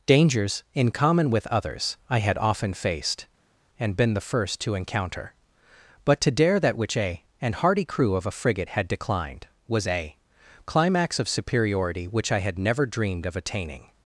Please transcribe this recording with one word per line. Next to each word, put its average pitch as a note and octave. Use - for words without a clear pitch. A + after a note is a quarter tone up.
Dangers, C3
in B2
common D#3
with A2
others, -
I B2
had G2+
often G#2+
faced, -
and G#2
been A#2
the G2+
first -
to G#2
encounter; F#2
but C#3+
to D3+
dare E3
that A#2+
which A2
a F#2
and A#2
hardy F#3+
crew G#2
of F#2
a G2
frigate F#2+
had F#2+
declined, -
was A2
a F2
climax F3
of A2+
superiority F#2+
which A2
I G#2+
had F#2
never A#2+
dreamed G2
of F2+
attaining. E2